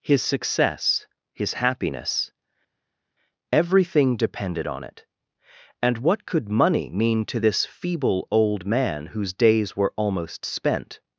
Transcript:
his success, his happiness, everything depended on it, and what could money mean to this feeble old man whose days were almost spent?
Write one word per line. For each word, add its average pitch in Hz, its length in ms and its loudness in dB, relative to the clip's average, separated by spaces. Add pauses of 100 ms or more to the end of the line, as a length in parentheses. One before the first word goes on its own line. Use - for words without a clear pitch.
his 139 220 2
success, - 800 -2 (260)
his - 220 -4
happiness, 90 760 -4 (1200)
everything 165 680 4
depended 90 500 -2
on 69 160 -6
it, - 220 -16 (760)
and 123 160 2
what 143 280 0
could 143 220 -2
money 107 460 2
mean 113 320 0
to 120 140 -4
this 107 280 0
feeble 131 680 -2
old 104 360 2
man 101 400 -2
whose 101 260 -6
days 110 440 2
were 101 200 0
almost 98 480 -4
spent? - 560 -4 (180)